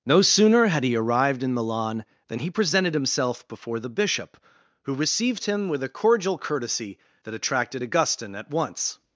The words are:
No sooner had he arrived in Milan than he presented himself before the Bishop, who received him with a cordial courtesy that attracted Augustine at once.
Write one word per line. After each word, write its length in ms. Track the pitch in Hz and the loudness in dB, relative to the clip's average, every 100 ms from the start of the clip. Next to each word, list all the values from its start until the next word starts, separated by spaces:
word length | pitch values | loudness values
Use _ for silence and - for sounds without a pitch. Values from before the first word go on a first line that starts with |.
No 160 | 123 165 | 6 4
sooner 460 | 196 - 214 233 226 | 6 6 6 6 4
had 160 | 156 | 2
he 120 | 127 | 2
arrived 480 | 117 113 120 139 131 | 0 2 2 2 0
in 100 | 131 | -2
Milan 520 | 123 113 113 110 113 - _ _ | -2 -2 -2 -2 -4 -8 _ _
than 120 | 113 | -6
he 100 | 160 | -4
presented 440 | 175 185 190 185 | -2 0 2 0
himself 540 | 151 131 - 127 120 - | 0 -2 0 -2 -4 -10
before 320 | 110 - 113 | -12 -6 -6
the 100 | 120 | -4
Bishop, 480 | 117 208 - 90 - _ _ _ _ | -2 0 -2 -6 -18 _ _ _ _
who 120 | - | -6
received 500 | 135 151 - 240 226 | -2 -2 0 -2 -2
him 240 | - 208 196 | -4 -2 -2
with 140 | 143 | -2
a 60 | 131 | -4
cordial 480 | - 220 233 180 175 | 0 2 2 0 -4
courtesy 600 | - 147 120 - 107 92 _ _ | -4 -4 -2 -6 -8 -12 _ _
that 100 | - | -10
attracted 480 | 110 - 131 120 131 | -6 -2 -2 -2 -4
Augustine 540 | 123 165 151 - 107 | -2 0 0 -4 -8
at 160 | 98 110 | -12 -6
once. 480 | 151 131 90 - - _ | -4 -4 -6 -8 -8 _